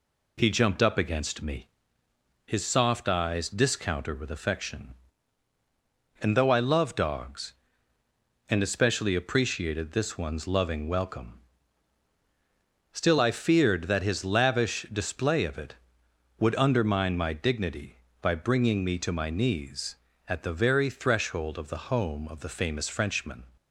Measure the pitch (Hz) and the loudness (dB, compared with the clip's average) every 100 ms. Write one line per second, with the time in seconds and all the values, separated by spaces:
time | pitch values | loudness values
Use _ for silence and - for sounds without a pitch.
0 | _ _ _ - 117 98 113 87 110 - | _ _ _ 0 2 4 2 4 2 2
1 | 78 78 76 - 76 65 - _ _ _ | -2 -2 -4 -6 -8 -8 -12 _ _ _
2 | _ _ _ _ - 104 - 135 120 117 | _ _ _ _ -6 -4 0 2 2 0
3 | - 90 85 85 82 104 131 - - 73 | 0 0 0 -2 -4 0 0 2 -2 -4
4 | 76 71 76 78 - 95 - - - - | -4 -8 -8 -4 -2 -2 -6 -12 -16 -20
5 | _ _ _ _ _ _ _ _ _ _ | _ _ _ _ _ _ _ _ _ _
6 | _ _ 107 107 131 120 123 160 156 - | _ _ 2 4 4 4 4 2 2 0
7 | 80 69 60 - - _ _ _ _ _ | -2 -2 -10 -14 -14 _ _ _ _ _
8 | _ _ _ _ _ 104 98 - 120 - | _ _ _ _ _ 0 0 2 2 2
9 | 107 90 - 131 123 - 82 78 80 110 | 0 0 2 0 0 -2 -2 -4 -2 -2
10 | - - 80 80 92 95 87 78 76 92 | -4 -6 -6 -4 0 0 0 -2 -2 -2
11 | 92 - 62 - _ _ _ _ _ _ | -2 -8 -14 -18 _ _ _ _ _ _
12 | _ _ _ _ _ _ _ _ _ - | _ _ _ _ _ _ _ _ _ 0
13 | 170 151 117 - - 165 131 90 82 98 | 4 4 4 2 2 6 6 4 2 0
14 | 95 82 95 107 131 120 113 - - 104 | 0 -2 0 4 4 2 -2 -4 -6 -6
15 | - - 135 160 85 71 73 - _ _ | -6 -4 -2 0 -2 -6 -12 -16 _ _
16 | _ _ _ _ 113 110 135 123 107 98 | _ _ _ _ 2 4 4 4 4 2
17 | 95 87 82 78 127 117 87 78 67 - | 2 0 -2 -2 -2 -2 -4 -6 -14 -20
18 | _ _ 90 82 117 127 120 104 92 90 | _ _ -2 0 0 2 2 2 0 -2
19 | - 82 80 85 127 85 69 69 - - | -2 -2 -2 0 0 -2 -6 -10 -12 -14
20 | _ _ - 90 - 80 117 139 139 - | _ _ -8 -6 -4 0 2 2 0 -2
21 | 135 110 - 87 78 76 76 78 - 127 | 0 0 0 -4 -4 -6 -8 -10 -2 0
22 | 90 76 76 78 - - 87 76 - - | 0 -4 -8 -10 -10 -4 -2 -2 -6 -2
23 | 104 - - 62 60 _ _ | -2 -2 -6 -14 -18 _ _